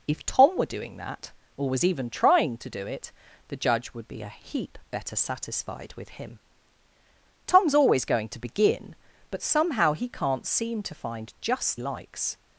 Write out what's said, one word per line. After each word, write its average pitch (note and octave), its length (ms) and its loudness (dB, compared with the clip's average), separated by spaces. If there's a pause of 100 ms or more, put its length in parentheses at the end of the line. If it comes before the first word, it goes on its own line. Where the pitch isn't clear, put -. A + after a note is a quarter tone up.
If - 180 -2
Tom E4 320 6
were F3 80 0
doing G2+ 320 -10
that, F#2 340 -10 (260)
or C#3 120 -2
was B2+ 140 0
even C#3 260 0
trying A#3 480 4
to - 120 -12
do G2 180 -6
it, - 240 -8 (380)
the C#3 60 -6
judge A#2+ 380 0
would A#2 140 -10
be A#2 140 -12
a G#2 80 -10
heap - 480 -8 (120)
better - 260 -8
satisfied - 800 -6
with - 140 -12
him. A#2 300 -14 (1080)
Tom's F4+ 280 6
always A3 300 6
going A2+ 240 0
to - 100 -12
begin, D#3+ 560 0 (340)
but F#3+ 120 -6
somehow A#3+ 520 2
he G3 140 -4
can't C#3 380 -2
seem A3+ 380 -2
to - 120 -10
find A2+ 460 -8
just - 380 0
likes." - 600 -6 (200)